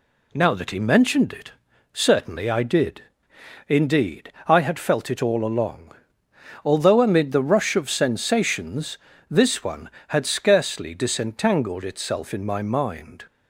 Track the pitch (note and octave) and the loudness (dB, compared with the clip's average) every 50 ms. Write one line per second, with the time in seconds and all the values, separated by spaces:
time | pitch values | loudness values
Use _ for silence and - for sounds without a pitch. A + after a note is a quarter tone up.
0 | _ _ _ _ _ _ _ C#3 F3 E3+ A#2+ F2+ F2 - G2 F#2 G#2+ A2 C#3+ A3+ | _ _ _ _ _ _ _ 0 2 2 2 -2 -6 -6 -4 -4 0 4 4 4
1 | B3+ - - D4 G3 - - - - - - _ _ _ _ _ _ _ _ - | 4 4 2 0 0 0 -4 -16 -18 -20 -20 _ _ _ _ _ _ _ _ -2
2 | - - A3 A2+ - - E2 - G2 A#2 A2+ A#2 A#2+ A#2 - E3+ B2+ - - - | 2 2 2 2 0 -6 -8 -6 -4 -2 -2 -2 0 0 0 0 0 0 -4 -14
3 | - _ _ _ _ _ _ - - - - - _ _ D3+ D3 D#3 C3+ D#3 D3+ | -20 _ _ _ _ _ _ -20 -20 -20 -20 -20 _ _ 0 2 2 2 2 0
4 | A#2 F2 D2 - _ - _ - - - D#3+ F3 D3 C#3+ E3+ - - - D#3 A2+ | 0 -2 -6 -14 _ -20 _ -12 0 2 4 4 4 0 -6 -4 -2 -2 -2 -2
5 | - - B2+ - B2+ A#2 A#2 A#2 A2 A2 A2+ A#2+ A2+ F#2+ D2+ D2+ E2+ E2+ - _ | -2 -6 -4 -2 -2 -2 0 -2 -2 -2 -2 -2 -2 -4 -6 -12 -20 -20 -20 _
6 | _ _ _ _ _ _ _ _ - - - - _ D3+ D3+ D#3 D3 F#3 G#3 A#3 | _ _ _ _ _ _ _ _ -20 -20 -20 -8 _ 0 0 4 6 6 6 6
7 | B3 A3 F3+ E3 D3+ C3+ C3+ C#3+ C3 C#3+ G3 A3 - - - G3 C#3+ - - - | 4 4 4 2 2 2 0 0 2 2 2 2 2 0 -2 -2 -2 -2 -2 0
8 | D3 C3 A2+ G#2 - - A3+ A#3 G3+ - - - E2+ D#2 F#2+ C#3+ D#3 - - - | 0 0 0 -2 -2 -2 0 0 0 -2 -4 -6 -8 -8 -8 -8 -8 -8 -12 -16
9 | _ _ _ _ _ _ C#3+ F3 B3+ B3+ - - - F#2 D#2+ D2 C#2+ - _ - | _ _ _ _ _ _ 2 2 2 2 0 -6 -6 -8 -8 -8 -14 -20 _ -20
10 | - _ - D3+ D3 - - - - G#3 G3+ F3+ D3 - - - F#2 D#2+ E2+ F2+ | -12 _ -4 -2 -2 -2 -6 -2 2 4 4 4 2 -2 -10 -10 -10 -12 -6 -6
11 | B2+ A#2+ - - A2+ A2+ G#2+ - - A3+ G3+ D#3+ A#2+ G2+ F2+ F#2 F#2+ F#2+ - - | -4 -4 -4 -4 -6 -6 -6 -2 0 0 0 0 -2 -2 -6 -8 -8 -10 -10 -10
12 | - - G2+ F#2 - - - G2+ G2 G#2 G2+ G2+ G#2 G#2 A#2 C#3+ C#3+ A2 E2 - | -8 -6 -6 -6 -6 -8 -8 -8 -6 -4 -4 -4 -4 -2 -2 -2 -2 -4 -6 -12
13 | - - F2 F2 - _ _ _ _ | -16 -20 -20 -20 -20 _ _ _ _